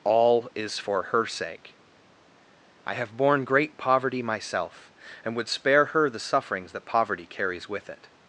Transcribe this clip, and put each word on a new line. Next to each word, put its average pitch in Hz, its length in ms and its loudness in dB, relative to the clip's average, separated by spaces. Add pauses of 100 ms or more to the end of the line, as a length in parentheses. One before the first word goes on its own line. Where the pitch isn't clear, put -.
All 117 520 4
is 107 240 -6
for 98 260 -2
her 113 220 2
sake. - 520 -10 (1080)
I 98 80 -4
have 113 240 -8
borne 139 260 4
great 135 340 0
poverty 127 460 0
myself, 101 720 -6 (320)
and 117 100 -4
would 117 140 -4
spare 143 360 4
her 151 240 2
the 110 100 -8
sufferings 95 520 -2
that - 140 -10
poverty 101 400 0
carries 90 440 -6
with 98 200 -8
it. - 200 -18 (180)